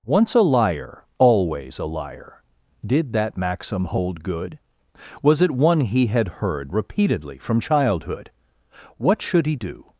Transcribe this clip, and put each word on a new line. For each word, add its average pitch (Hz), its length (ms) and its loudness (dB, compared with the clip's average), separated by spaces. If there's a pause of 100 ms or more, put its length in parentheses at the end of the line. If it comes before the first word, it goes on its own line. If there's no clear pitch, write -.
Once 170 280 2
a 240 80 6
liar 104 640 0 (160)
always 87 580 2
a 85 80 -6
liar! 71 560 -10 (420)
Did 127 300 -2
that 110 240 -2
maxim 92 480 -4
hold 90 400 -4
good? 90 340 -6 (640)
Was 147 200 4
it 175 100 4
one 151 300 2
he 120 260 2
had 107 220 0 (100)
heard 73 340 -4
repeatedly 95 680 -2
from 113 200 0
childhood? 104 720 -2 (680)
What 196 240 2
should 160 260 0
he 156 80 -2
do? 87 320 -8 (140)